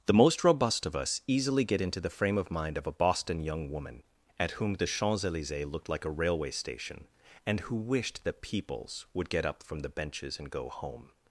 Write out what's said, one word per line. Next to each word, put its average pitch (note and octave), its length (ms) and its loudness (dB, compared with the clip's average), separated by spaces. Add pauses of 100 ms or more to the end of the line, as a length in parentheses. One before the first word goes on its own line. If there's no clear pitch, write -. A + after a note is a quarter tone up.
The G#2 60 6
most B2 300 8
robust C3 440 4
of D#2+ 80 -4
us - 320 -2
easily C3+ 360 2
get G#2 160 2
into F#2 220 -2
the E2 80 -2
frame G2+ 280 2
of F#2+ 120 0
mind D#2 280 -2
of D#2 100 -4
a D#2+ 40 -2
Boston F2 520 2
young D#2 260 -4
woman, C#2 320 -8 (380)
at A#2 120 0
whom G#2 220 0
the F#2 140 0
Champs G#2 360 0
Élysées D2 480 -4
looked D#2 180 -6
like D#2 160 -4
a D#2+ 40 0
railway D#2 400 0
station, - 560 -8 (400)
and G#2 140 0
who - 160 -4
wished A#2 480 -2
the D#2+ 100 0
peoples - 800 -6
would F2+ 160 -2
get E2 160 0
up D2+ 160 -4
from D#2 200 -8
the C#2+ 80 -6
benches D2 500 -6
and C#2+ 100 -10
go C2 200 -6
home. B1 420 -10 (200)